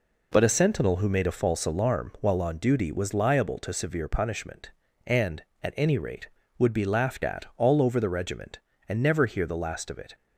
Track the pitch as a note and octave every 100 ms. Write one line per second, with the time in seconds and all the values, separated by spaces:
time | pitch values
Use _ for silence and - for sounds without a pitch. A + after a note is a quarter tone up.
0 | _ _ _ A2 A2+ - F#3+ G#3+ G#2+ F#2
1 | G#2 F#2+ F2 - F#2+ E2 - D#2+ A#2+ F#2
2 | A#1+ - G#2 F2+ E2+ D#2+ A#2 C#3 E2+ -
3 | G2 G#2 A2+ C#3+ F2+ C2 - F#2 F2 E2+
4 | D2+ - A2+ G2+ - - - _ _ _
5 | - B2 G2 D#2 - _ - - D3+ B2+
6 | B1 B1 - _ _ _ B2 A2 G2 A2
7 | B2+ - B1+ G1+ - - A#2+ D3 B2+ A#2+
8 | G#2 F2 F#2 B1 G1+ - _ _ - G#2
9 | C#3+ D#3+ B2 G2+ E2 E2+ E2 D#2+ - -
10 | - - _